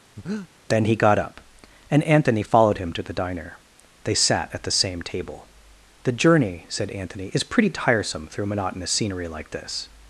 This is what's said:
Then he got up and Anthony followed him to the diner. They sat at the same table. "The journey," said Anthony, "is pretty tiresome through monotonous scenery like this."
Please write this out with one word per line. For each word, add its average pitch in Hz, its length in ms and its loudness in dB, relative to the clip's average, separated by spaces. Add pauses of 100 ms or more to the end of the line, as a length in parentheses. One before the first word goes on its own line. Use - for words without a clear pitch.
(680)
Then 110 160 4
he 107 120 4
got 104 220 6
up - 200 -6 (500)
and 147 140 4
Anthony 147 400 4
followed 110 380 4
him 87 140 -4
to 101 100 -6
the - 100 -10
diner. 87 460 -6 (460)
They 107 100 0
sat 95 360 0
at - 120 -8
the - 80 -4
same 90 320 -2
table. - 440 -8 (540)
"The 131 100 0
journey," 120 560 2
said - 220 -6
Anthony, 95 460 -10
"is 143 80 0
pretty 220 260 2
tiresome 101 580 0
through 101 200 -6
monotonous 95 420 -4
scenery 92 380 -4
like 78 240 -12
this." - 380 -10 (200)